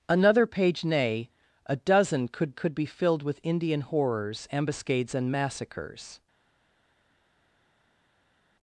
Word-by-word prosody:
Another 205 +7 +7
page 180 -6 +1
nay, 125 -8 0 0.4
a 140 - -1
dozen 160 -3 +3
could 150 +5 -4
could 160 +4 -4
be 155 +1 -2
filled 165 -1 0
with 145 -1 -4
Indian 165 -2 -1
horrors, 115 -7 -2
ambuscades 140 -3 -2
and 130 -1 -1
massacres. 140 -2 -6
145 Hz, 105 wpm, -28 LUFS, 130-170 Hz, 0.4 s, Another